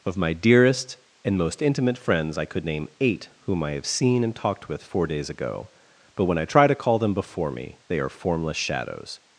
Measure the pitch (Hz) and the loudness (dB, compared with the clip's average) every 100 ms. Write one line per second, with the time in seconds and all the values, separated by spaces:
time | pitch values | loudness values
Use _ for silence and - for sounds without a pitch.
0 | - 95 82 82 113 120 127 131 - - | -4 0 0 2 6 8 8 4 -6 -16
1 | _ _ 117 98 165 - 147 139 123 120 | _ _ -2 0 0 0 0 2 0 -2
2 | - 87 78 78 78 92 80 76 73 _ | 0 0 0 -4 -4 -4 -4 -4 -6 _
3 | 131 90 - _ - 90 76 71 - - | 0 0 -8 _ -4 -2 -2 -4 -6 0
4 | 127 123 113 110 107 98 - 76 - 98 | 2 2 -2 -2 -4 -4 -8 -10 -4 -2
5 | 82 76 71 73 62 50 - _ _ _ | -2 -2 -6 -8 -8 -8 -12 _ _ _
6 | _ - 92 82 80 147 143 139 - 113 | _ -2 0 0 4 6 6 2 0 0
7 | 110 98 - - 76 60 73 - _ 82 | 0 -2 -6 -6 -6 -6 -12 -16 _ -4
8 | 67 - 92 82 80 76 - 69 57 50 | -4 -4 -2 -2 -2 -4 -4 -6 -6 -12
9 | 50 - _ | -14 -18 _